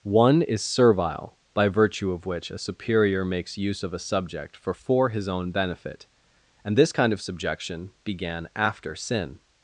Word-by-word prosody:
One 115 +10 +6
is 110 -8 -1
servile, 95 - +3 0.2
by 105 0 +4
virtue 100 -1 +2
of 90 -1 -7
which 90 -3 -5
a - - -10
superior 105 -4 +1
makes 90 +1 -5
use 100 0 -3
of 95 -2 -5
a 90 - -5
subject 90 -2 -5
for - - -4
for 130 0 +2
his 105 -4 -5
own 90 -1 -3
benefit; 90 -2 -4 0.6
and 105 +2 -2
this 155 +4 +7
kind 120 -8 +3
of 100 - -5
subjection 90 0 -6
began 85 -5 -6
after - - -1
sin. - - -4
100 Hz, 170 wpm, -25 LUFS, 90-110 Hz, 0.6 s, this